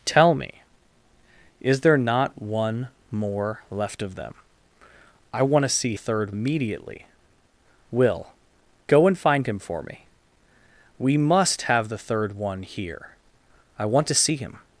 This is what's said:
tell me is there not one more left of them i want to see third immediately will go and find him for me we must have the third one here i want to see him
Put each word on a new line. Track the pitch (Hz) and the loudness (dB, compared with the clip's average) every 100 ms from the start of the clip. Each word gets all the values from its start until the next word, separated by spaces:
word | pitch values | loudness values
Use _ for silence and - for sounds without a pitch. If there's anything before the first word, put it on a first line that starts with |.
tell | - 151 170 | 4 6 6
me | 156 60 - _ _ _ _ _ _ _ _ - _ | 4 -4 -14 _ _ _ _ _ _ _ _ -20 _
is | 127 135 | -2 4
there | 160 147 | 4 4
not | 117 120 135 | 4 2 0
one | - 104 110 110 113 127 _ _ | -4 -6 -2 -2 -4 -8 _ _
more | 107 104 101 104 107 - | -6 -4 -2 -4 -6 -10
left | 98 104 - | -6 -6 -6
of | 101 | -10
them | 92 58 - _ _ _ _ - - - _ _ | -10 -14 -16 _ _ _ _ -20 -20 -20 _ _
i | 117 | -2
want | 135 147 | 2 2
to | 139 | 2
see | - 123 | -2 -2
third | 101 - 107 104 | -4 -4 -2 -2
immediately | 101 120 156 117 87 - - - _ _ _ _ _ _ _ _ | -4 -4 -2 -4 -6 -10 -16 -20 _ _ _ _ _ _ _ _
will | 120 123 87 - _ _ _ _ _ - | 2 2 2 -8 _ _ _ _ _ 4
go | 147 185 | 6 6
and | 185 | 4
find | 160 143 123 | 2 2 0
him | 101 | -6
for | - 82 | -6 -10
me | 50 - _ _ _ _ _ _ _ _ _ _ | -10 -16 _ _ _ _ _ _ _ _ _ _
we | 127 147 | 0 2
must | 147 180 180 - | 4 4 2 -2
have | - 120 110 | 0 0 0
the | 107 | -8
third | - 113 104 98 | -4 -2 -2 -4
one | 101 95 | -6 -6
here | 92 - 90 78 - - _ _ _ _ _ - | -10 -10 -8 -10 -16 -20 _ _ _ _ _ -6
i | 107 | 0
want | 131 151 | 0 2
to | |
see | 143 - 113 | 0 0 -2
him | 107 - _ _ | -8 -14 _ _